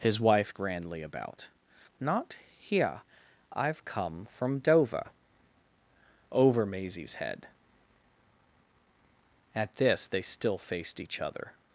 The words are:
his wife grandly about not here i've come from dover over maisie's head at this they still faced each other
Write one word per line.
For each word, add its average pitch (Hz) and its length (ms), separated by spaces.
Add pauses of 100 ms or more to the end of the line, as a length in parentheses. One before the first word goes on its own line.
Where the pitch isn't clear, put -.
his 110 180
wife 107 360
grandly 87 480
about - 440 (520)
not 185 380 (200)
here 147 440 (520)
i've 147 320
come 87 400
from 131 340
dover 156 520 (1200)
over 127 340
maisie's 95 500
head - 340 (2000)
at 107 220
this 120 320
they 95 140
still 101 360
faced - 440
each - 180
other - 340 (220)